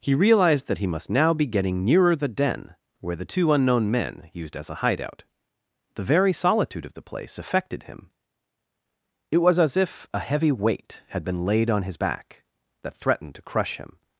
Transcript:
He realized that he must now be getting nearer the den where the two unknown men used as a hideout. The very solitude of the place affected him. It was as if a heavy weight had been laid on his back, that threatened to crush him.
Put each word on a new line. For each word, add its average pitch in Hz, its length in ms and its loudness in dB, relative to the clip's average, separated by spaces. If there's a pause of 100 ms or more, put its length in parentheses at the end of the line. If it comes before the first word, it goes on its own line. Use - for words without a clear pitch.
He 139 140 0
realized 180 520 4
that 90 120 0
he 95 80 0
must 80 220 -4
now 147 240 2
be 156 120 0
getting 95 400 0
nearer 175 300 4
the 143 120 -4
den 110 460 -4 (260)
where 87 160 -4
the 82 100 -6
two 165 280 0
unknown 127 380 4
men 80 420 -4
used 82 240 -8
as 76 140 -8
a 80 60 -8
hideout. 98 480 -4 (720)
The 101 100 -6
very 180 280 2
solitude 175 540 -2
of 69 80 -16
the - 80 -14
place - 360 -10
affected - 460 -4
him. - 260 -18 (1200)
It 165 80 2
was 175 200 4
as 156 180 2
if - 380 -2
a 101 60 -2
heavy 151 320 0
weight 107 560 -2
had 87 160 -6
been 87 200 -2
laid 110 240 2
on 107 140 0
his 90 140 -6
back, - 500 -6 (380)
that - 140 -8
threatened 78 400 -4
to - 60 -18
crush - 360 -4
him. - 200 -18 (220)